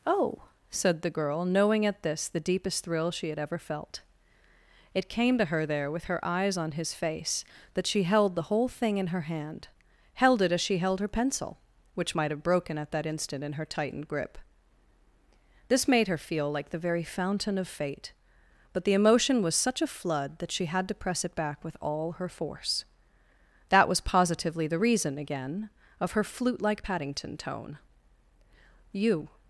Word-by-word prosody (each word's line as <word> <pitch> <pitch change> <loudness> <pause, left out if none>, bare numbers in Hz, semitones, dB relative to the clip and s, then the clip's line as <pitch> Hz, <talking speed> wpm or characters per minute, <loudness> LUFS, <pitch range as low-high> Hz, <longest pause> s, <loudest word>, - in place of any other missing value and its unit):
"Oh!" 350 +3 0 0.2
said 175 -4 +2
the 175 - -1
girl, 155 +2 -2
knowing 205 +4 +4
at 205 0 -1
this 155 -1 -2
the 170 - -3
deepest 185 +3 -1
thrill 170 0 -1
she 175 -1 -4
had 155 - -6
ever 150 +4 -4
felt. 155 -1 -8 0.9
It 190 0 -1
came 245 +3 +3
to 215 - +4
her 160 -4 0
there, 145 -1 -1
with 165 +1 -6
her 175 -2 -2
eyes 190 +2 +1
on 160 -2 -3
his 160 0 -3
face, 160 -1 -2 0.3
that 185 - -1
she 205 -2 +3
held 200 0 +4
the 170 -2 -3
whole 225 +4 +3
thing 230 -5 -1
in 190 -1 -1
her 180 +2 -2
hand, 155 -1 -8 0.5
held 255 -4 +6
it 180 -2 +4
as 175 -1 +3
she 195 -1 +1
held 190 +1 +1
her 210 - -1
pencil, 235 +6 -2 0.3
which 175 -1 -2
might 155 -2 +1
have 150 -1 -5
broken 170 -2 +1
at 150 0 -8
that 155 -1 -2
instant 150 -2 -4
in 145 0 -6
her 155 +1 -6
tightened 150 0 -5
grip. - - -5 1.3
This 260 +1 +4
made 235 -7 +6
her 170 -3 0
feel 150 -1 -2
like 145 -1 -4
the 170 - -5
very 170 0 -1
fountain 195 +4 -2
of 185 -2 -3
fate, 145 -4 -7 0.6
but 185 0 -4
the 200 - +5
emotion 230 +4 +6
was 165 -3 +1
such 255 - +3
a - - +4
flood 160 - -4
that 170 -2 -7
she 185 - 0
had 185 +3 -1
to 215 - -3
press 185 -3 -2
it 175 - -10
back 150 -3 -4
with 160 -1 -10
all 155 +3 -3
her 180 +2 -6
force. - - -3 0.8
That 195 0 +9
was 185 -2 +3
positively 170 -3 +2
the 165 +2 -1
reason, 210 -11 +3
again, 145 +8 -6 0.3
of 180 0 -2
her 215 -1 +2
flute 250 +3 -2
like 210 0 0
Paddington 145 -8 -5
tone. - - -9 1.1
"You 200 -7 +1
175 Hz, 190 wpm, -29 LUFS, 155-200 Hz, 1.3 s, That